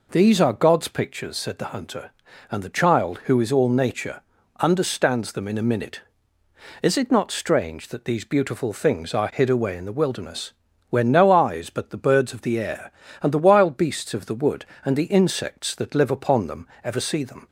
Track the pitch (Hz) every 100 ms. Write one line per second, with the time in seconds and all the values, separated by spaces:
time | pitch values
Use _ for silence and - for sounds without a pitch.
0 | _ 160 214 190 147 107 156 165 - -
1 | 110 - 85 - - 101 - 110 80 -
2 | - _ _ - - 107 92 - 175 147
3 | 90 - - 127 113 139 127 123 127 -
4 | - - _ _ _ - 151 180 - -
5 | 151 123 104 - 101 107 113 110 73 -
6 | _ _ _ _ _ _ - - 170 277
7 | 247 233 - - - 147 85 80 - 123
8 | - 113 - 143 135 117 120 98 123 92
9 | 82 110 107 - 127 123 110 90 92 120
10 | 147 117 80 - - _ _ _ _ 120
11 | 117 151 196 180 131 82 85 - - 107
12 | 135 135 123 117 120 113 98 71 - _
13 | - - 151 147 175 208 180 131 165 -
14 | - - - 113 147 73 - - 135 139
15 | 170 196 185 - - _ - - - 147
16 | 139 131 - 131 80 76 85 - - 117
17 | - 165 123 76 -